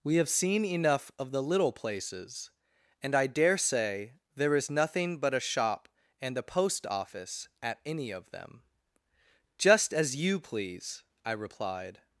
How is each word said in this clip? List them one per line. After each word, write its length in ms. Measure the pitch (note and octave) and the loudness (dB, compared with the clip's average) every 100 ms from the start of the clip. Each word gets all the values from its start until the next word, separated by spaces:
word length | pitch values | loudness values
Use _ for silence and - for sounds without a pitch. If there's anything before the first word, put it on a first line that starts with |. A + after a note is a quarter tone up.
"We 120 | D3 | 4
have 140 | E3 D#3 | 2 4
seen 360 | - F3+ G#3 | 2 2 0
enough 460 | G#3 F3 D#3+ C#3 - - | 0 2 4 2 -2 -10
of 120 | C3 | -4
the 120 | C3+ | -2
little 280 | C#3 F#3 D#3 | 0 2 2
places, 800 | - A2+ G2+ - F#2 - - - _ _ _ _ _ | 0 -6 -4 -6 -10 -10 -12 -14 _ _ _ _ _
and 140 | C#3 | 2
I 120 | C#3 C3+ | 2 2
dare 300 | B2+ E3 F#3+ | 4 4 4
say 560 | - B2 G#2+ G2 G#2+ C#3 _ | 2 0 0 -4 -8 -16 _
there 200 | - D3 | -2 2
is 140 | D3 C3+ | 2 2
nothing 500 | D3 D#3 F3+ F3 E3 | 0 2 0 -2 -2
but 140 | C#3 | 0
a 60 | C3 | 0
shop 480 | - - A2+ G2+ - _ _ _ | -2 0 0 0 -8 _ _ _
and 180 | C3 B2+ | -6 -6
a 60 | |
post 420 | - F3+ F#3+ - G2+ | -2 0 0 0 -2
office 640 | G2 F#2+ F#2+ F2+ - - _ | -4 -4 -10 -10 -12 -12 _
at 180 | A#2 A2 | -6 -6
any 260 | C#3+ D#3+ B2 | -6 -6 -6
of 200 | F#2 - | -8 -10
them." 320 | - F2 A#2+ _ _ _ _ _ _ _ _ _ - | -14 -14 -18 _ _ _ _ _ _ _ _ _ 2
"Just 360 | F#3 G#3+ - | 6 6 6
as 220 | D#3 D3+ | 0 -2
you 240 | C3+ F3+ F#3+ | 0 0 0
please," 640 | - A2 F#2+ F2+ - - _ _ | -2 -4 -4 -8 -10 -14 _ _
I 80 | A2+ | -8
replied. 680 | A2 G#2 - G2+ F#2 F#2+ F#2+ _ _ | -6 -8 -6 -6 -6 -10 -14 _ _